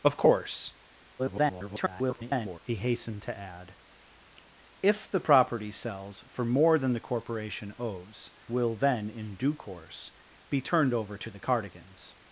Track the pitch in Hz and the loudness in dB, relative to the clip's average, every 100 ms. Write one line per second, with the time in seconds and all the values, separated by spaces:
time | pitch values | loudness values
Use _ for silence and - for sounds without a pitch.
0 | 196 - 165 101 - - - - - - | 4 6 6 6 0 -6 -6 -10 -20 -20
1 | - - 131 196 147 92 98 101 185 98 | -20 -6 -4 2 0 0 -8 -4 -4 0
2 | 127 117 120 131 104 85 - 110 123 120 | -2 -2 -2 -2 -2 -8 -6 -2 0 0
3 | - 104 - 107 98 87 90 - - - | -2 -6 -8 -8 -10 -12 -16 -20 -20 -20
4 | - - - - - - - - 196 202 | -20 -20 -20 -20 -20 -20 -20 0 2 2
5 | - 180 151 139 127 113 104 - 120 98 | -2 -2 6 6 6 0 -4 -6 -6 -6
6 | 98 101 - - 117 127 160 160 131 117 | -10 -14 -10 -2 2 4 6 4 2 0
7 | - 120 - 113 107 - 101 104 120 95 | -2 -4 -2 -6 -4 -8 -10 -6 -6 -6
8 | 95 110 - - - 120 120 110 139 123 | -10 -14 -14 -16 -4 0 2 4 2 2
9 | 107 117 107 95 131 151 - 90 80 - | -2 -6 -8 -2 -2 -2 -10 -12 -12 -12
10 | - - - - - 139 - 170 139 117 | -12 -14 -20 -20 -4 -2 2 2 4 2
11 | 101 104 - 98 - 120 101 90 85 98 | -2 -8 -10 -8 0 0 0 -12 -18 -16
12 | - - - | -16 -16 -20